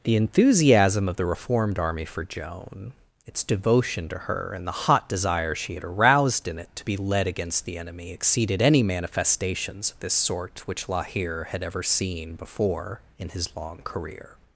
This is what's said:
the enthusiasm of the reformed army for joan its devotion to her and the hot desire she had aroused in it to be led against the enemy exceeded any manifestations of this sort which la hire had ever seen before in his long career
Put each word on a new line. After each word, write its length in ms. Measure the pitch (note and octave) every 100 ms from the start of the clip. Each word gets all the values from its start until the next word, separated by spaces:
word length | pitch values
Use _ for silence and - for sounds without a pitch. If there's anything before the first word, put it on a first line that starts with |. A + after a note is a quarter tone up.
the 120 | -
enthusiasm 920 | A2 A2 - C4 G#3 D3 A2 G2 G2+ F#2+
of 100 | G2
the 100 | F2
reformed 500 | E2+ - A#2+ G#2+ F2
army 280 | E2 D#2+
for 180 | D#2+ -
joan 720 | E2+ - D#2 F2+ - F#2+ G#2 - _ _ -
its 160 | -
devotion 640 | - G2+ A2 B2 A#2+ - E2
to 80 | F2
her 340 | - F#2 F2+
and 160 | F#2+ F2
the 200 | - -
hot 200 | C#3+ -
desire 460 | F#2+ F#2+ F2 D#2+
she 220 | D#2 -
had 80 | D#2+
aroused 640 | E2+ F#2+ A#2 C#3+ C#3 - -
in 100 | D#2+
it 180 | -
to 100 | -
be 120 | - G2
led 300 | G2 G2 F#2+
against 380 | F2+ F2 -
the 120 | - F2
enemy 340 | E2+ F2 F2
exceeded 520 | F2+ - - G#2+ F#2+
any 180 | B2 D3+
manifestations 1080 | G#2 F2+ F2 - E2 - F#2 F2+ - G2 -
of 80 | -
this 160 | F#2
sort 480 | - - F2+ F#2 -
which 240 | - F#2 -
la 140 | F2+
hire 460 | E2+ G2+ F2 E2 E2
had 100 | F#2
ever 220 | F2 F#2+
seen 520 | - - F#2+ E2+ D#2+
before 680 | E2 - - G#2 E2 F#2+ G2 - _
in 100 | F2+
his 260 | F2+ F2
long 260 | - D#2+ E2
career 540 | - - D#2+ - - - _